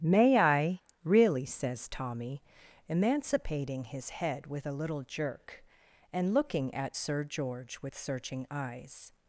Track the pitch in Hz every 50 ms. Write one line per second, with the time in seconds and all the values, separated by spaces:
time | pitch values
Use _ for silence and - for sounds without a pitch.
0 | 160 160 180 208 233 269 269 226 180 151 147 143 151 170 185 - _ - _ _
1 | _ 160 196 226 233 208 151 127 135 139 - - - 123 127 120 - - - -
2 | 131 123 120 117 120 123 139 139 _ _ _ - - - - _ _ - 156 175
3 | 196 226 277 294 285 - - 277 - - 156 143 139 131 135 131 123 113 - 135
4 | - - - - 175 160 131 139 139 135 143 143 - 151 139 139 156 160 156 143
5 | 131 _ - - 156 135 117 - _ - - - - _ _ _ _ _ _ _
6 | _ _ - 180 180 185 208 269 302 - - 156 131 131 - 131 135 - - -
7 | - - 147 147 147 147 - - 143 127 123 123 131 123 - - - 139 - -
8 | - - 135 127 - - 139 131 131 _ 143 143 135 123 120 127 143 139 - -
9 | - - _ _ _